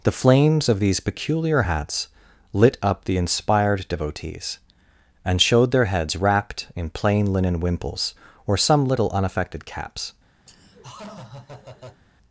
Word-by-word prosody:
The - - +2
flames 145 +4 +4
of 115 -5 +2
these 100 -3 +1
peculiar 155 +3 -1
hats 80 -7 -3 0.5
lit 115 +6 +5
up 100 -1 -1
the 95 - -1
inspired 100 +2 +1
devotees, 75 -3 -7 0.7
and 90 0 -1
showed 120 +5 +6
their 130 -3 +3
heads 80 -5 -2
wrapped 100 0 0
in 85 -3 -7
plain 105 +1 0
linen 90 -3 0
wimples 90 0 -3 0.3
or 100 -2 +1
some 145 0 +4
little 125 -6 0
unaffected 95 -2 -4
caps. - - -9
100 Hz, 120 wpm, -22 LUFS, 90-120 Hz, 0.7 s, showed